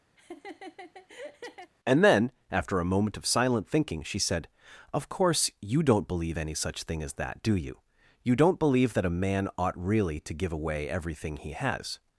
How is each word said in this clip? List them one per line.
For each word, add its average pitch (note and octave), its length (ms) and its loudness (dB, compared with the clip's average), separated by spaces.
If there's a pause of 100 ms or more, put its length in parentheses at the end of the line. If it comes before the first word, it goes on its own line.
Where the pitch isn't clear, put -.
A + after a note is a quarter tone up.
(1900)
And C#3+ 180 4
then, B2 260 6 (200)
after F#2 300 -2
a E2+ 40 -2
moment G2 320 0
of D#2 100 -8
silent A#2+ 420 0
thinking, C#3+ 340 -2
she - 180 -6
said: - 260 -2 (460)
"Of D3 160 -4
course - 420 2 (100)
you A#2+ 220 0
don't A2 240 4
believe E2 320 -2
any D#2 180 -4
such - 280 -6
thing D#2+ 200 -6
as C#2+ 120 -8
that, - 280 -8
do A2 140 2
you? C#2 240 -6 (420)
You A#2+ 140 4
don't - 240 6
believe B2+ 320 4
that G2 140 0
a F2 140 0
man G2 280 0 (100)
ought F2+ 280 -2
really F#2 340 2
to - 140 -10
give D#2+ 180 -2
away D2+ 380 -2
everything D#2 480 -6
he D2+ 140 -10
has?" - 480 -6 (180)